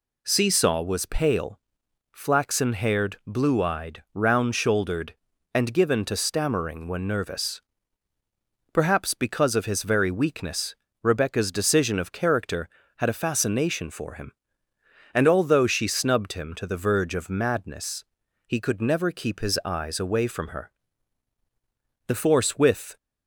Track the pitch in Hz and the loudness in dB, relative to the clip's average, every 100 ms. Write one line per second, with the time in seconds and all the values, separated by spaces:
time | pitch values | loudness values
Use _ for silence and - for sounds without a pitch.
0 | _ _ - - 202 - 95 82 87 92 | _ _ -2 0 2 4 2 2 -2 -4
1 | - - 156 107 - - _ _ _ _ | -2 0 2 2 -2 -12 _ _ _ _
2 | _ - - 143 143 - 127 107 110 104 | _ -10 0 0 2 -2 0 0 0 2
3 | 101 - - 107 143 120 87 78 82 80 | 0 -4 -8 -2 2 2 0 -2 -8 -14
4 | _ 98 110 120 120 117 123 104 92 85 | _ 0 2 4 2 0 2 2 0 -4
5 | 82 _ _ _ _ 127 117 131 175 120 | -6 _ _ _ _ -2 0 2 2 2
6 | 98 101 - 156 151 101 82 80 82 90 | 0 -2 -2 -2 0 -2 -4 -8 -6 -4
7 | 95 104 90 92 - - _ _ _ _ | -2 -2 -4 -6 -6 -8 _ _ _ _
8 | _ _ _ _ _ _ _ - 160 196 | _ _ _ _ _ _ _ 0 2 0
9 | - - 127 - 143 113 110 98 101 107 | 0 -4 -4 2 2 2 0 -4 0 2
10 | 95 92 147 - 82 80 - - _ _ | 2 0 -2 -2 -8 -6 -8 -12 _ _
11 | 113 113 135 - 101 101 - 156 123 98 | 0 2 2 0 -2 -2 2 2 2 -2
12 | 87 - 175 135 - 85 82 _ _ - | -4 -2 0 0 0 -6 -6 _ _ -4
13 | 117 113 165 - 110 107 165 - 80 - | -2 -2 -4 -2 0 0 -2 -4 -8 -10
14 | 76 - 71 _ _ _ _ _ _ _ | -12 -12 -16 _ _ _ _ _ _ _
15 | - 123 143 185 156 147 123 - 107 - | -4 4 6 6 6 4 4 2 -2 0
16 | 127 123 98 92 78 82 92 92 101 101 | 2 0 0 -8 -10 -10 -6 -2 2 2
17 | 87 90 80 95 117 117 87 69 - - | 2 -4 -4 -2 -2 -2 -6 -10 -10 -10
18 | _ _ _ _ _ 120 123 101 113 165 | _ _ _ _ _ -4 -2 -2 0 0
19 | 175 - 117 101 107 95 95 85 78 - | -2 -4 -6 -4 -2 -2 -2 -4 -4 -6
20 | 92 110 117 - 78 67 - _ _ _ | -2 0 0 -4 -8 -8 -12 _ _ _
21 | _ _ _ _ _ _ _ _ _ _ | _ _ _ _ _ _ _ _ _ _
22 | - 120 156 147 - - 143 104 - - | -6 0 4 4 2 4 4 4 -6 -20
23 | _ _ | _ _